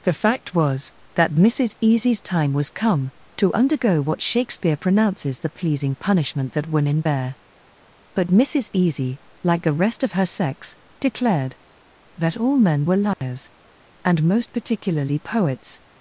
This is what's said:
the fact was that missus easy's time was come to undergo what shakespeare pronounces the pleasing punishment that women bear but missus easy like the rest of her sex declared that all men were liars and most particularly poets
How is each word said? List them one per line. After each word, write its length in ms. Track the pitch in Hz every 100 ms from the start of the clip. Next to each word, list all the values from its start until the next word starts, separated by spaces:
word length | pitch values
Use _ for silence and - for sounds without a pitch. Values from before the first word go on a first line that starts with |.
the 100 | -
fact 420 | 160 214 262 -
was 380 | 175 151 135 - - -
that 240 | - 165 147
missus 400 | 208 - 240 -
easy's 440 | 220 226 247 226
time 300 | - 175 143
was 180 | 139 147
come 400 | - 226 156 131 - - -
to 160 | 185
undergo 480 | - 269 311 226 160
what 180 | 139 -
shakespeare 560 | - 233 247 - 170
pronounces 680 | 151 185 196 220 185 139 131
the 100 | 160
pleasing 420 | - 170 147 139
punishment 600 | 135 - 190 139 143 131
that 120 | 151
women 380 | 160 156 143 151
bear 340 | 156 139 127 135 _ _ _ _ _ _ _
but 160 | - 175
missus 400 | 185 277 294 -
easy 480 | 185 180 147 127 135 - -
like 220 | 170 170
the 80 | 170
rest 320 | 147 202 -
of 80 | 254
her 140 | 190 185
sex 520 | - 156 - - - - -
declared 560 | 269 - 247 165 131 - _ _ _ _ _ -
that 200 | 165 226
all 220 | 240 277
men 280 | 196 147
were 100 | 147
liars 540 | 190 208 190 131 127 - _ _ _ _ _
and 180 | 180 165
most 300 | 160 214 -
particularly 640 | 247 - 220 - 156 139 147
poets 640 | - 226 160 131 - - _ _